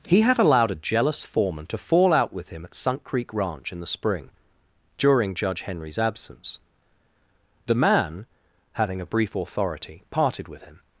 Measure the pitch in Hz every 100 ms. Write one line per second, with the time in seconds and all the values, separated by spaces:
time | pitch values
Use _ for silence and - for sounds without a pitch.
0 | - 196 226 247 185 127 113 82 - 110
1 | 135 151 - - 98 78 - - - 170
2 | 185 151 120 92 - 82 85 - 131 131
3 | - 127 120 107 92 76 - 87 85 -
4 | 110 90 65 _ _ _ _ _ _ -
5 | 139 135 101 92 98 92 - 87 78 76
6 | 113 107 - 62 - - _ _ _ _
7 | _ _ _ _ _ _ - 113 165 202
8 | 82 82 110 _ _ _ _ - 101 95
9 | 85 113 107 101 87 - 95 78 - 78
10 | _ 156 143 - 80 73 - 78 _ _